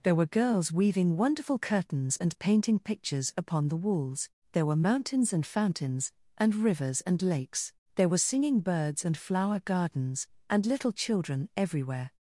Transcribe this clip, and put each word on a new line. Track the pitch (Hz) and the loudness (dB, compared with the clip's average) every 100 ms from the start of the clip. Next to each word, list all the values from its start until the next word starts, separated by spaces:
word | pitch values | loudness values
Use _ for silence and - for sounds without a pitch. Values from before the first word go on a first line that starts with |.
There | 185 | 4
were | 170 | 4
girls | 165 220 247 202 160 | 4 2 2 2 2
weaving | 165 202 190 180 | 2 2 4 2
wonderful | 165 254 302 285 269 | 4 2 0 -2 -4
curtains | - 208 - 143 131 - | 0 -2 0 -2 -2 0
and | 175 - | -2 -2
painting | - 214 208 214 | 2 2 4 0
pictures | - 214 - 139 131 - | 0 -8 -4 -4 -2 -6
upon | 170 160 147 | -2 0 0
the | |
walls. | 160 202 180 131 135 - _ _ | -2 0 -2 -2 -6 -10 _ _
There | 175 | -2
were | 151 151 180 | 2 2 2
mountains | 262 254 269 240 | 0 0 0 2
and | 175 | 0
fountains, | 147 208 208 165 135 127 - _ - - | -2 0 0 -2 -4 -4 -6 _ -20 0
and | 214 | 0
rivers | 214 226 156 135 131 | 2 0 0 -2 -4
and | - 175 | -2 0
lakes. | 185 151 131 - - _ _ | 0 0 -4 -8 -8 _ _
There | - 180 | 0 2
were | 180 | 2
singing | - 262 294 240 | 0 0 2 0
birds | 180 170 151 147 | 0 0 -2 -2
and | 170 | -4
flower | 156 - 185 196 202 | -4 -2 0 0 -2
gardens, | - 185 170 135 131 131 - - _ | -2 -2 0 -2 -4 -6 -10 -16 _
and | 208 | 0
little | 208 269 254 | 0 -2 -2
children | - - 208 151 135 165 | -4 -2 -2 -2 -4 -4
everywhere. | - 196 151 131 131 127 _ _ | -4 -2 -2 -4 -6 -8 _ _